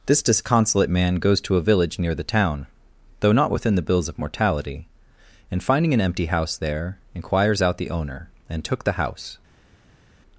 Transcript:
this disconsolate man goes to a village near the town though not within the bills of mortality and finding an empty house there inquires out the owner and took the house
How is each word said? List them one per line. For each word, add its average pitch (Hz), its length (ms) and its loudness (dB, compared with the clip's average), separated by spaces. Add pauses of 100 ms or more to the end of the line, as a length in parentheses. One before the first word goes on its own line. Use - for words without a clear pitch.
this 143 160 2
disconsolate 110 640 2
man 90 280 2
goes 98 240 2
to 95 160 0
a 87 40 2
village 90 380 2
near 85 160 -2
the 76 80 -6
town 80 420 -2 (540)
though 104 120 4
not 139 200 2
within 110 240 0
the 90 80 2
bills 87 260 0
of 76 80 -12
mortality 76 720 -2 (640)
and 90 120 -2
finding 151 300 2
an 117 80 2
empty 90 240 0
house 80 320 -2
there 80 420 -4 (140)
inquires 98 480 0
out 90 160 2
the - 140 -6
owner 78 400 -6 (180)
and 82 160 -6
took - 180 -4
the 92 100 -2
house - 440 -6 (1000)